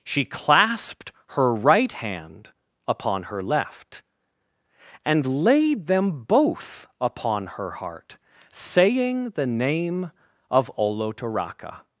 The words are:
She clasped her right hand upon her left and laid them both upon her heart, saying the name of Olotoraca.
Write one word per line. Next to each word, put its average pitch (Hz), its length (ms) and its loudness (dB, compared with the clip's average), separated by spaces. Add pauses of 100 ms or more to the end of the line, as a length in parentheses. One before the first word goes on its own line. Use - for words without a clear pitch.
She - 220 -2
clasped - 840 0 (160)
her 127 260 2
right 151 380 4
hand 92 600 -10 (360)
upon 101 360 -2
her 98 200 -8
left - 580 -6 (1040)
and 143 380 2
laid 277 440 2
them 185 360 0
both - 640 0 (120)
upon 110 480 -2
her 95 240 -8
heart, - 460 -12 (340)
saying 247 800 2
the 139 160 -2
name 165 640 -2 (380)
of 131 280 2
Olotoraca. 107 1040 -4 (180)